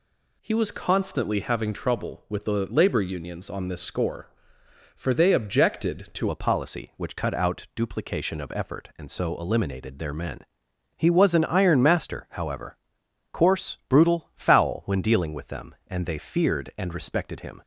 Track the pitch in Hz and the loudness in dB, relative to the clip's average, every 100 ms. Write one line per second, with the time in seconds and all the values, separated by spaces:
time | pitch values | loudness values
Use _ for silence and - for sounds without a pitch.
0 | _ _ _ _ - 220 214 - - 190 | _ _ _ _ -2 0 0 -2 0 0
1 | 190 139 95 104 - 117 107 104 - 117 | 0 -2 0 -2 0 -2 -2 -2 -2 -2
2 | 85 69 _ 104 - 104 95 127 190 127 | -4 -10 _ -4 0 -2 0 4 4 4
3 | 92 92 85 85 95 95 92 90 - - | 0 -4 -6 -8 -8 -4 -4 -4 -4 -2
4 | 107 73 - _ _ _ _ _ _ _ | -2 -4 -14 _ _ _ _ _ _ _
5 | 131 127 180 160 104 123 175 - 92 78 | -2 2 4 2 0 2 2 2 -4 -4
6 | - - 110 78 - 95 67 - 57 - | -10 -4 -4 0 0 0 -2 -10 -12 -8
7 | 85 - 113 82 90 87 - - 117 - | -8 -4 -4 0 0 -2 -10 -6 -4 -4
8 | - 82 - 78 71 98 - 52 - - | -4 -6 -4 -6 -6 -6 -6 -8 -12 -14
9 | 73 - 87 - 85 113 80 65 65 67 | -8 -4 -2 -4 0 0 0 -4 -10 -8
10 | 78 76 85 62 - _ _ _ _ _ | -6 -4 -6 -8 -16 _ _ _ _ _
11 | 170 170 196 165 156 160 196 143 139 170 | 2 4 4 4 2 2 4 6 6 4
12 | - - - - 80 65 53 _ _ _ | -2 -8 -8 -6 -4 -6 -10 _ _ _
13 | _ _ _ - 180 190 - - _ 135 | _ _ _ 2 4 4 -2 -8 _ 6
14 | 165 170 _ _ - 135 76 - - 98 | 6 4 _ _ 4 6 4 -2 -2 0
15 | 95 110 80 76 - 65 - - _ 92 | 4 2 2 -4 -8 -10 -10 -20 _ -4
16 | 87 78 - 170 151 76 64 - 92 85 | -2 -4 -4 0 2 0 -4 -6 -6 -4
17 | - 104 - 82 73 50 | -4 -4 -4 -8 -10 -12